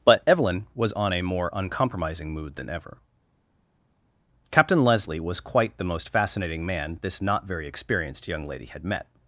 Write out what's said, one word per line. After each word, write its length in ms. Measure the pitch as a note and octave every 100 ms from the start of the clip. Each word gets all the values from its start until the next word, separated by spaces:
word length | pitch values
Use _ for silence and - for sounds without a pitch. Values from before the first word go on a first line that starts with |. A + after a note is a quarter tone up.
But 200 | - A2
Evelyn 420 | - F3 G#2+ F2+ G#2+
was 180 | B2+ A2+
on 200 | - G2+
a 80 | F2+
more 280 | F2+ F2+ F2
uncompromising 800 | G2+ F#2+ - C3 F#2 D#2+ D#2+ D#2
mood 240 | D#2 D2+ C#2+
than 140 | A#1+
ever. 280 | E2 - - _ _ _ _ _ _ _ _ _ _ _ _ _ _ _
Captain 320 | - D#3 F3+
Leslie 360 | B2 A2+ E2 D#2+
was 200 | E2 F2
quite 380 | - B2 A2+ -
the 60 |
most 260 | F2+ E2 -
fascinating 560 | A2+ G2+ G#2 F2 D#2+ E2+
man 340 | F2 D2+ E2
this 200 | F#2+ -
not 240 | G2 G2+ G2
very 220 | E2+ D2
experienced 600 | - - G2+ D2+ C#2 -
young 180 | D#2 C#2+
lady 200 | C2 -
had 180 | -
met. 240 | E2+ G2 - _